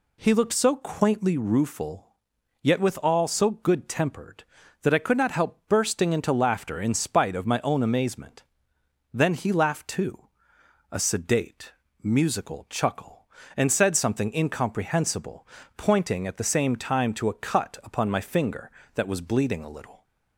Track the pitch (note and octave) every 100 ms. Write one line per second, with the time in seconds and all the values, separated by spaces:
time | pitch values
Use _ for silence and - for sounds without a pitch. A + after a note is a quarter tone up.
0 | _ _ G#3+ A3 A3+ - B3+ C#4 - -
1 | G#3 G#3+ F#3+ D#3+ G#2+ A#2+ D3 - D2+ E2+
2 | _ _ _ _ _ _ C3 F3+ F#3+ -
3 | D3+ E3 E3 - G#3 G#3 - E3+ - -
4 | D#3 - D2+ - _ _ - _ C#3+ D#3
5 | D#3 B3 B3+ - E3 - _ G#3+ A3 -
6 | F3 D#3+ D3+ B2+ B2 A2 - D#2 A2 A2+
7 | - F3 A2+ F#2 F#2+ A#2+ C#3 D3 A2+ B2+
8 | B2+ - - - _ _ _ _ _ _
9 | _ A#2 E3 E3 F#3+ F3 D#3 D3 - -
10 | F3+ - _ _ _ _ _ _ _ -
11 | - F2+ E2+ A#2 E2 _ - _ _ _
12 | G#2 A#2+ D#3+ G#2 - D#2 - - B2 -
13 | - - _ - - - C3+ - G3 D#3+
14 | A#2 G#2 G#2 D#3+ D#3+ - A2+ G#2+ G2+ E3
15 | D#3 F#2 - A#1 _ - - - - G#3
16 | - F#2 F#2 - A2+ D#3 C#3 A#2+ - C3
17 | A#2+ G#2+ A2 - - F#3 - - - -
18 | G#2+ G2 - F3 B2 E2 - - - -
19 | F#2+ F#2 E2+ A#2 C3+ F2+ D2+ D2 - -
20 | _ _ _